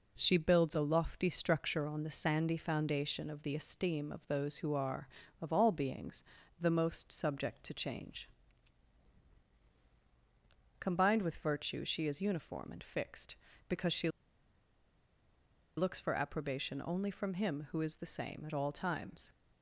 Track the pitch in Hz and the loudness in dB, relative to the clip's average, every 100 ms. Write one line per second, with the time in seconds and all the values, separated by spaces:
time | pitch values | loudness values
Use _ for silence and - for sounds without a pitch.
0 | _ - - 180 156 175 165 156 147 160 | _ 0 4 4 6 6 6 2 4 4
1 | 160 - 180 - - 160 - 160 147 151 | 2 0 0 0 2 2 2 -2 -2 -2
2 | 156 - 165 156 165 165 - 156 151 143 | -4 0 2 4 2 0 0 0 2 0
3 | 147 - 151 147 151 147 - - 185 151 | 0 -4 -6 -6 -4 -2 -4 -2 0 0
4 | 147 151 - 143 143 - 151 143 135 135 | -4 -8 -2 0 0 -2 0 0 0 -4
5 | 139 - - - 156 175 226 156 135 131 | -8 -18 -20 -10 0 4 4 4 -2 -2
6 | - - - - - - 170 165 165 - | -8 -12 -18 -20 -20 0 4 4 2 0
7 | - - 156 139 123 - - 151 147 123 | -6 -2 -2 0 -4 -4 -10 -6 -4 -6
8 | - - - - _ _ _ _ _ _ | -10 -12 -14 -20 _ _ _ _ _ _
9 | - - - - _ _ _ _ _ _ | -20 -20 -20 -20 _ _ _ _ _ _
10 | _ _ _ _ _ - _ _ - 175 | _ _ _ _ _ -20 _ _ -2 4
11 | 190 220 175 - 156 147 - 131 143 - | 4 4 0 -2 -2 0 -2 -4 -4 0
12 | 156 147 202 175 - - - - - - | -2 0 -2 -2 -4 -10 -8 -12 -6 -4
13 | - - - - - - _ 180 175 - | -4 -8 -12 -14 -20 -20 _ -2 0 2
14 | 165 - _ _ _ _ _ _ _ _ | 0 -4 _ _ _ _ _ _ _ _
15 | _ _ _ _ _ _ _ - 180 - | _ _ _ _ _ _ _ -2 -2 0
16 | - - 143 160 147 135 - 139 - 175 | -2 -2 -2 -4 -4 -4 -4 -4 -2 -2
17 | 202 - 196 180 208 143 147 160 156 - | -2 -4 -4 0 0 -2 -4 -2 -2 -4
18 | 170 - 123 - 151 151 143 - 185 147 | -4 -4 -4 -6 -4 -2 -2 -2 -2 -2
19 | - - - _ _ _ | -4 -10 -10 _ _ _